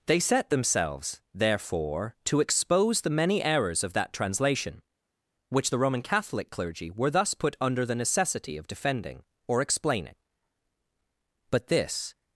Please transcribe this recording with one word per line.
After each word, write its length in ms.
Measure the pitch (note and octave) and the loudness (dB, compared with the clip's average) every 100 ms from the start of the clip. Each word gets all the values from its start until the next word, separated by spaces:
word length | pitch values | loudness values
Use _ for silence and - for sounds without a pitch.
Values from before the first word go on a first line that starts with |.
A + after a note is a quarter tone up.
| - | 2
They 120 | E3+ | 2
set 300 | - B3+ - | 4 2 2
themselves, 720 | C3+ A#2+ G2+ D#2+ C#2 - - _ | 0 2 2 0 -4 -10 -12 _
therefore, 800 | F#2+ A2 G#2 - F2 D2+ D2+ A2 - | 0 2 2 -2 -2 -2 -2 -4 -6
to 140 | - D3 | 0 2
expose 600 | D3 - - F3+ A3 A3+ | 2 0 2 4 4 2
the 100 | E3 | 0
many 320 | D3+ E3+ G3+ | 2 2 2
errors 400 | D#3 D#3 F#2+ E2 | 2 2 2 0
of 100 | F#2+ | -2
that 200 | G#2+ - | -2 -4
translation, 680 | - G2+ F#2+ C#3 C3+ - - _ _ _ _ _ _ _ | -4 -2 2 2 2 -4 -10 _ _ _ _ _ _ _
which 200 | C3 - | 0 0
the 80 | B2+ | 2
Roman 240 | C3+ B2+ | 2 0
catholic 480 | - G#3 - A2+ - | 0 -2 0 -6 -6
clergy 400 | - F2 E2 E2+ | -6 -6 -6 -10
were 200 | G2 C#3 | -2 0
thus 240 | E3 G3 | 2 0
put 220 | - D3+ - | -2 -4 0
under 260 | C3 B2+ B2 | -2 0 0
the 80 | |
necessity 600 | A#2 A#2 - F3+ - - D2+ | -2 0 0 0 -2 -6 -10
of 100 | D2+ | -10
defending 560 | - C#3+ C3 D#2 C2 _ _ - | -6 -4 -4 -6 -12 _ _ -2
or 160 | B2 | 0
explaining. 520 | - - D#3 A#2 D2+ - _ _ _ _ _ _ _ _ _ _ _ _ _ | 0 0 0 -2 -4 -16 _ _ _ _ _ _ _ _ _ _ _ _ _
But 180 | B2 - | -2 2
this 460 | D#3+ D#2+ - - _ _ | 0 0 -6 -8 _ _